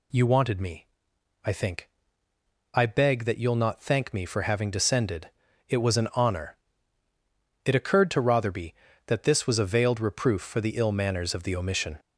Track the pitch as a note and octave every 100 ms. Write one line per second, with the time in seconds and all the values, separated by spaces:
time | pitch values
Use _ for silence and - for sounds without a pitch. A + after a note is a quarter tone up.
0 | _ B2+ A#2+ C3 B2 F#2+ F#2 D#2+ _ _
1 | _ _ _ _ - G2 G2+ E2+ - _
2 | _ _ _ _ _ _ _ - A#2+ C#3
3 | C#3+ C3 A#2 A2+ A#2+ A#2 A2+ - - C#3
4 | B2+ G#2 F2 G#2 F#2+ G#2 G#2 F#2+ - B2+
5 | G#2 E2 - _ _ _ _ B2+ A#2 A2+
6 | A2+ - A#2+ F2 D2+ _ _ _ _ _
7 | _ _ _ _ _ _ - B2+ - G3
8 | F#3+ D3 A#2+ A#2 G#2 F2+ E2 _ _ _
9 | - A2+ - D3 - A2+ G2 A#2 B2 A2+
10 | A2 - C3+ G2 - A#2+ G#2+ A2+ A2 G2+
11 | G2 F#2 F2 F#2 G2 F2+ F#2 F#2 - D2+
12 | _